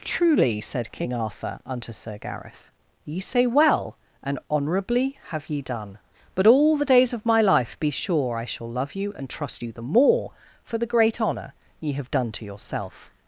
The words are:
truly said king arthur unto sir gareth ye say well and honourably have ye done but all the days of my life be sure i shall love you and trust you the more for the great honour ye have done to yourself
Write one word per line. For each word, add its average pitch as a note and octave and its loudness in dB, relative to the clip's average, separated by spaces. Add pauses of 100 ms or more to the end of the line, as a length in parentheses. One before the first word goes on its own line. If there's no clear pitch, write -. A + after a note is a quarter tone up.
truly E3+ 2
said - 0
king B2+ -4
arthur A2 -4
unto B2 -6
sir G#2+ -4
gareth - -12 (360)
ye D#3 -6
say B3 4
well A#3 2 (260)
and C#3 -4 (100)
honourably F#3+ 0 (120)
have - -8
ye D3 -4
done G#2+ -8 (360)
but F#3+ 4
all D4 6
the C#4+ 0
days B3+ 4
of A3 -8
my A3+ 4
life D#3 2
be D3+ 0
sure C#3 -2
i A#2 -4
shall A#2 -8
love B2+ -4
you G3+ -4
and C3+ -8
trust - -2
you A#2 -6
the A#2 -10
more D#3 2 (320)
for A3+ -6
the A3+ -2
great A3+ 2
honour C3+ -2 (280)
ye D3+ -2
have C3+ -6
done B2 0
to - -10
yourself G2+ -6 (160)